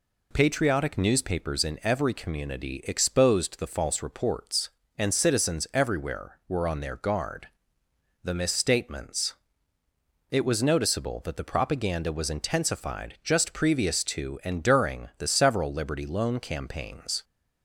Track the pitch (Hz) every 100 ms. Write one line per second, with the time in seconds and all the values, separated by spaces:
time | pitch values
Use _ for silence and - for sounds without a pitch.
0 | _ _ _ - 151 - 151 135 143 -
1 | 95 127 - 85 - 71 80 78 110 127
2 | 139 - - 78 71 65 67 65 - 90
3 | - - 131 101 82 - - - 78 -
4 | 73 - 123 78 _ - - _ _ -
5 | 104 - 170 131 - 82 - 131 127 87
6 | 69 53 50 - - 90 85 78 71 64
7 | - 208 52 50 - _ _ _ _ _
8 | _ _ 90 87 87 - - 123 - 71
9 | - - - - _ _ _ _ _ _
10 | _ _ _ 131 127 110 135 160 104 -
11 | 67 60 - - - 85 - 139 101 85
12 | 82 78 80 76 - 165 160 - - 110
13 | 113 - - 160 - - 156 143 92 -
14 | - - 71 - 95 90 92 135 82 64
15 | 58 _ 73 - 139 110 73 71 76 71
16 | 71 90 117 123 - 76 67 82 55 -
17 | - - _ _ _ _